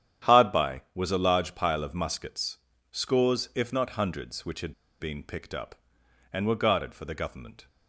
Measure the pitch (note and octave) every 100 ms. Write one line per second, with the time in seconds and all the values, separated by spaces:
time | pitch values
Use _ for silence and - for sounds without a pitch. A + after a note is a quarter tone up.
0 | _ _ - A#2+ A2 F2+ C#2+ C2 _ F2+
1 | F2+ F#2+ F#2 F2+ F2 - F2 D#2 D2 F2
2 | D#2+ - - - - - _ _ _ -
3 | - B2+ B2+ B2 - B2+ A#2 C3 B2 -
4 | G2+ D2 A#1+ - - D#2+ E2 - _ _
5 | D#2+ D2 - E2+ - - - - _ _
6 | _ _ _ F#2 G#2 A2 A2+ F#2+ C#2+ -
7 | D#2 D#2 D#2+ C#2 A1+ A1 _ _